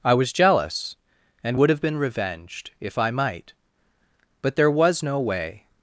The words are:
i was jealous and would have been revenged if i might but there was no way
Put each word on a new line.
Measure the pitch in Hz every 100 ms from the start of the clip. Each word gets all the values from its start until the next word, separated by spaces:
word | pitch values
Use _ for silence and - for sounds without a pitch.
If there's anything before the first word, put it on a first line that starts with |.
i | 123
was | 123 127
jealous | - 185 147 76 - - - _ _ _ _
and | 117 123
would | 143
have | 151
been | 156 151
revenged | 139 110 95 85 85 - - _
if | 104 -
i | 113
might | 127 135 87 - _ _ _ _ _ _ _ _ _
but | 135
there | 139 151
was | 147 170 175
no | 147 139
way | 120 92 82 104 _ _